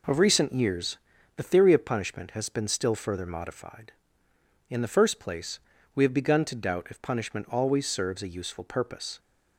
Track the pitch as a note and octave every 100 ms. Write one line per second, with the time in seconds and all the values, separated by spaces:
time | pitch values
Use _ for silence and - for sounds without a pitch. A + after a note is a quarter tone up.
0 | - C#3 G3+ - D3 B2+ A2+ F2 - -
1 | _ _ _ - - F3+ F#3+ D#3 - A2+
2 | F#2 - F2+ A2 G#2+ - G#2+ - B2 A2
3 | - F#2+ F2 E2+ E2 - - - A2 _
4 | _ _ _ _ _ _ _ A#2+ A#2 -
5 | G#3+ - - E2+ - - _ _ _ -
6 | C3+ C3 C3 D3+ D#3 A#2+ G2+ F2+ - -
7 | - A#2+ G#2+ G#2+ G#2 A#2+ C3+ C#3 C3+ -
8 | F#2 F#2+ G2 F2 F2 - F#2 B2+ - -
9 | - - _ _ _